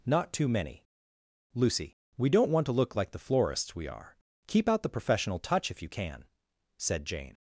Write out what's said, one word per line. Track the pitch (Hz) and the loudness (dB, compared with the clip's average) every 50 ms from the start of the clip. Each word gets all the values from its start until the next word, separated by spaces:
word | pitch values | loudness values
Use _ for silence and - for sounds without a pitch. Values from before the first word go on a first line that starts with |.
| _ | _
Not | 123 143 170 180 - - | 2 0 0 0 -2 -2
too | - 151 | 0 0
many," | 127 117 104 82 69 - - _ _ _ _ _ _ _ _ _ _ _ _ _ _ _ | 2 2 0 -2 -4 -10 -16 _ _ _ _ _ _ _ _ _ _ _ _ _ _ _
Lucy; | 120 123 117 - - - - _ _ _ _ _ | 2 2 4 2 0 -6 -8 _ _ _ _ _
"we | - 123 139 | 0 2 4
don't | 139 208 240 147 | 6 4 4 4
want | 160 160 151 | 2 0 2
to | - | 2
look | 120 123 127 - - | 2 2 2 2 2
like | 107 98 - | -2 -2 -2
the | - - | -4 -14
florists | - - 131 131 107 76 65 - - - - | -4 0 2 2 2 2 0 -4 -8 -8 -8
we | 85 80 | -8 -8
are. | 69 57 52 - - _ _ _ _ _ _ _ | -8 -10 -12 -14 -18 _ _ _ _ _ _ _
Keep | - - 214 220 | 0 2 2 4
out | - 220 214 | 4 0 0
the | - 139 | 0 -4
professional | - 117 - - 113 107 - 107 92 87 | -6 -4 2 2 2 2 2 -4 -4 -6
touch | - - 175 185 - - | -2 0 -2 0 0 -4
if | - - | -8 -8
you | - 80 | -12 -10
can," | - - 98 80 69 60 64 _ _ _ _ _ _ _ _ _ _ _ | -8 -8 -8 -8 -8 -12 -18 _ _ _ _ _ _ _ _ _ _ _
said | - - 90 80 76 | -4 -2 -2 -2 -4
Jane.) | - 90 76 67 64 50 _ _ _ | -6 -8 -8 -8 -12 -18 _ _ _